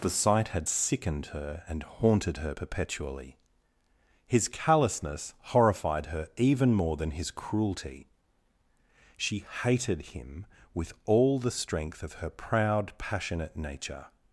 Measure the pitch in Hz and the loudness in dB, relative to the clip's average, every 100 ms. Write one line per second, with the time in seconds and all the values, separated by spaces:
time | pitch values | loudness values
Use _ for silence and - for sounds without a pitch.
0 | 95 - 107 107 110 87 78 - - 135 | 0 2 4 4 2 -2 -2 -2 -2 -2
1 | - 73 - 76 73 78 - 80 73 - | -2 -4 -6 -8 -8 -10 -6 -8 -8 2
2 | 113 107 - 73 78 71 87 - 82 - | 4 4 2 -4 -6 -6 -6 -4 -4 -4
3 | 69 67 65 - _ _ _ _ _ _ | -8 -8 -12 -18 _ _ _ _ _ _
4 | _ _ _ 123 - - - 160 123 - | _ _ _ 2 2 -2 4 4 4 0
5 | 76 76 - - - 123 113 95 82 76 | -6 -8 -12 -16 2 6 6 4 -2 -2
6 | 73 80 78 - 127 135 131 107 82 76 | -4 -6 -6 2 2 4 4 4 2 0
7 | 78 76 78 - - 107 107 87 - 67 | -2 -4 -8 -8 -4 -2 0 -2 -10 -14
8 | 69 _ _ _ _ _ _ _ _ _ | -20 _ _ _ _ _ _ _ _ _
9 | _ - - 104 - - 123 127 - 85 | _ -8 -6 -6 -8 -2 2 2 2 -4
10 | - - 62 73 101 - _ 87 82 - | -4 -12 -12 -14 -14 -20 _ -6 -6 -8
11 | - 110 131 139 120 - - 82 78 - | 4 6 6 4 -2 -4 -4 -2 -4 -8
12 | 78 - 80 - - 113 107 107 101 - | -12 -8 -10 -10 0 2 4 2 -2 -10
13 | - 101 - 87 90 82 76 71 - 69 | -6 -6 -4 -4 -4 -6 -8 -8 -10 -12
14 | 71 _ _ | -14 _ _